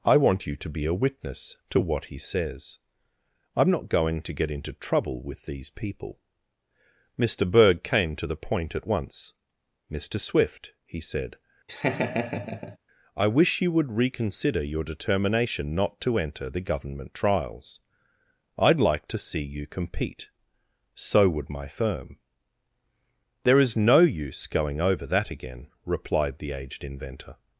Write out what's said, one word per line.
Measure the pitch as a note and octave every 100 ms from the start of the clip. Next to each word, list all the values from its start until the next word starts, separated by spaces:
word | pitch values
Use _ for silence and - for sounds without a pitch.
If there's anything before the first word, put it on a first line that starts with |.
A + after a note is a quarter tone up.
"I | - C#3+
want | C3 F#2+ -
you |
to | C#2+ E2+
be | D2+
a | D2+
witness | F#2 C3+ - C#2+ - - - _
to | G2
what | F#2 D2
he | - C#2
says. | - F#2 D#2 C2 - - _ _ _ _ _ _ _
I'm | - D#3
not | F#3 -
going | F2 D#2+ D#2+
to | -
get | D2+ D2+
into | D2 -
trouble | - - D#3 F2+ B1
with | C2+ B1+
these | - C#2+ C2
people." | - G#2 - - - _ _ _ _ _ _ _ _ _ -
Mister | A#2 -
Berg | F#2 A2+ G#2 E2+
came | - A#2 E2+ D2+
to | D2
the | D#2
point | - G2 D#2+
at | - -
once. | G2 C2+ - - _ _ _ _ _ _
"Mister | D2+ - G#2
Swift," | - E3 - - - _ _
he | E2+
said, | - D2+ B1 - _ _ - - C#3 - A2+ A#2 - - - G#2+ - - _ _ _ -
"I | G#2+
wish | A#2+ F3+ -
you | F3
would | E3 C#3+
reconsider | G#2+ B2+ - A2 - C#3+ F#2+
your | D2 D2+
determination | D#2 D2+ - G2 G2 A2+ A#2+ - D2
not | E2 G2+ _
to | B2+ A2+
enter | D#2 - C2
the | D#2+
Government | F#2 C#2+ C#2+ C#2 C2
trials. | - G#2 F#2+ C2 A1+ - - _ _ _ _ _ _ _ -
I'd | A#2 E3
like | F#2+ D2+ -
to | -
see | - D#2+
you | C#2+ C#2+ D2
compete. | - F2 - - - - _ _ _ _ _ _
So | - - G#2+ G2
would | D2+ C#2+
my | C#2+ C#2
firm." | - A2 D#2+ B1+ - _ _ _ _ _ _ _ _ _ _ _ _
"There | B2 C3+
is | C3 A2+
no | G#2 C#3+
use | F3 E2+ C#2 - -
going | - D2+ D2
over | F2+ F#2+ C#2+
that | F#2 G#2+
again," | D2+ - B1 C2+ _ -
replied | E2+ - D#2+ D2 C2+
the | D2
aged | C#2 C2+ -
inventor. | C#2 C#2 C2+ C2 - C2 _